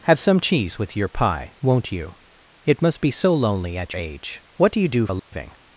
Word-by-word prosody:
"Have 165 -3 +6
some 195 -2 +6
cheese 105 - 0
with - - -6
your - - -1
pie, - - -2
won't 125 -4 +1
you? 85 -5 -8 0.5
It 145 -3 +2
must 165 -4 +2
be 150 - +2
so 180 +6 +4
lonely 95 - -1
at 90 - -7
age! 80 -6 -9
What 195 +5 +4
do 220 - 0
you 180 - +2
do 120 -5 0
a 95 - -4
living?" 95 - -10
125 Hz, 220 wpm, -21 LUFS, -, 0.5 s, Have